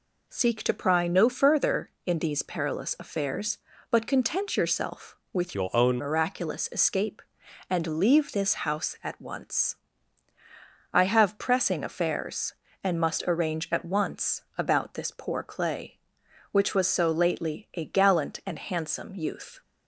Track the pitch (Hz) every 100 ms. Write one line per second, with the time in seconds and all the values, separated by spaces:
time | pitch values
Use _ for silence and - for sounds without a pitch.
0 | _ _ _ - 240 233 - 214 190 180
1 | 175 180 240 - 277 311 156 147 156 _
2 | - 165 160 147 - 170 147 131 - -
3 | - 160 143 165 208 - _ - _ 233
4 | 220 262 254 349 403 - 170 - - -
5 | - - _ 185 180 101 92 113 123 123
6 | 143 160 160 - 160 - - - - 190
7 | 220 - _ _ - - - 180 170 156
8 | 208 294 285 202 196 - 160 156 - -
9 | 156 - 131 101 - - - - _ _
10 | _ _ _ _ - - - _ _ 180
11 | 185 220 202 - - 247 - 160 - -
12 | 165 147 - - - _ _ _ 190 170
13 | 165 - - 165 160 160 - 170 165 196
14 | 196 - - - _ - 147 147 - -
15 | - - - - - - 170 110 - _
16 | _ _ _ - _ 196 196 196 185 -
17 | 165 160 175 - 165 151 - - 156 -
18 | 196 175 143 - - 160 - 180 156 -
19 | - 185 156 - - - _ _